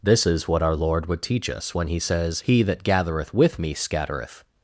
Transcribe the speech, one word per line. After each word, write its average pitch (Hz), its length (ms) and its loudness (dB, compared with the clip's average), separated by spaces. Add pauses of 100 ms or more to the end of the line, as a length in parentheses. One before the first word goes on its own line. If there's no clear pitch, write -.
This 104 220 4
is 82 220 0
what 82 160 2
our 80 120 2
Lord 80 300 0
would 82 160 -4
teach - 280 -4
us - 260 -10
when 85 140 -2
He 85 120 -2
says,' 85 420 -2
He 123 200 4
that 95 220 -2
gathereth 85 500 0
with 143 240 4
me 80 160 -4
scattereth. 73 680 -6 (200)